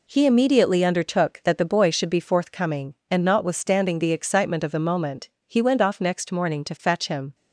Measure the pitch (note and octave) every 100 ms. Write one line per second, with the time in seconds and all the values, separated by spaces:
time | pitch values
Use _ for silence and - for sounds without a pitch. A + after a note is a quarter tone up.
0 | _ C#4 C#4+ A#3+ C4+ C4 F#3 F3+ F3+ F3
1 | D#3+ G3+ D#3+ - - E3+ E3+ G#3 F#3 D#3+
2 | E3+ F3 - F3+ E3+ - F3 C#3+ C3+ -
3 | _ F#3 F3+ G#3 F3+ E3+ - F#3+ F#3 E3
4 | E3 D#3+ - G3 F3 E3 D3+ D#3+ E3 F3+
5 | D3+ C3+ - _ _ A3+ A#3+ C4 G3 -
6 | F3+ F#3 - F3+ F3 D3+ C#3+ D#3+ F3+ E3+
7 | - D3 C3+ - _